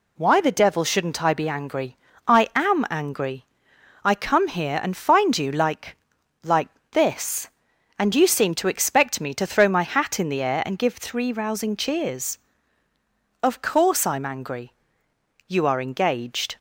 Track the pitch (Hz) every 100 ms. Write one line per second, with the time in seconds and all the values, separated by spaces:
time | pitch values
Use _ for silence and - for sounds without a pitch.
0 | _ _ 165 339 311 185 202 170 156 196
1 | 175 147 165 156 156 143 143 135 131 _
2 | _ _ - 233 - 254 370 370 226 160
3 | 147 139 135 131 _ _ _ _ _ _
4 | 202 202 - 311 381 175 143 147 185 185
5 | - 349 403 240 139 147 160 156 - -
6 | _ _ _ _ 160 165 - _ _ 302
7 | 269 - - - - _ _ _ _ -
8 | 202 226 370 - 190 165 185 - - 269
9 | 285 - 147 139 190 - 202 185 175 269
10 | 302 - 165 139 131 143 - 190 247 -
11 | - 240 247 220 214 214 220 208 - 320
12 | 285 127 - - _ _ _ _ _ _
13 | _ _ _ _ 262 - - 302 359 330
14 | 180 139 139 135 123 123 123 _ _ _
15 | _ _ _ _ _ 185 151 131 131 127
16 | 185 127 120 - - -